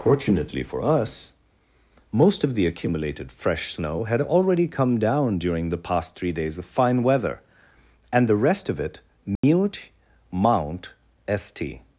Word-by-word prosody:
Fortunately 65 0 +2
for - - -6
us, - - +1 0.8
most 195 +6 +4
of 140 -3 +1
the 100 -6 +2
accumulated 75 -4 -4
fresh - - -1
snow 80 +7 -4
had 115 +4 0
already 175 +3 +3
come 130 -6 +1
down 110 -1 +1
during 85 -1 -2
the 85 +1 -3
past 90 +1 -3
three 90 -1 -3
days 80 0 -4
of 90 - -8
fine 125 +6 +2
weather, 135 0 +1 0.7
and 125 0 +5
the 110 -2 +4
rest 105 - +2
of - - -3
it - - -6 0.2
mute 160 - +1 0.4
MOUNT 90 -4 0 0.3
S - - 0
T. - - -7
105 Hz, 150 wpm, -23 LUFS, 85-130 Hz, 0.8 s, and